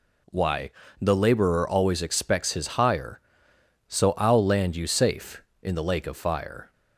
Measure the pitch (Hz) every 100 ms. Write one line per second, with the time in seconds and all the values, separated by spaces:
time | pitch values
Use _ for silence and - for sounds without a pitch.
0 | _ _ _ 92 82 71 69 - - -
1 | 95 98 107 120 92 85 85 98 95 85
2 | 82 - - 92 - 90 76 - 123 90
3 | 62 - _ _ _ _ _ _ _ -
4 | 98 - 107 120 98 101 92 82 85 -
5 | 120 - - - _ _ - 90 82 85
6 | - 69 87 76 - - - _ _